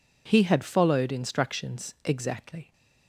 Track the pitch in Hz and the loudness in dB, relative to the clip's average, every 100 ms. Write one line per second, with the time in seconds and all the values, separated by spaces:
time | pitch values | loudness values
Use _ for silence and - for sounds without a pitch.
0 | _ _ - 220 185 156 - 190 170 139 | _ _ 2 4 6 2 2 2 2 2
1 | 127 131 123 - 135 - 135 123 - _ | 0 -4 -4 -2 -2 -4 -10 -10 -12 _
2 | - 131 123 127 - 165 - _ _ _ | -4 -4 -4 -8 -14 -18 -18 _ _ _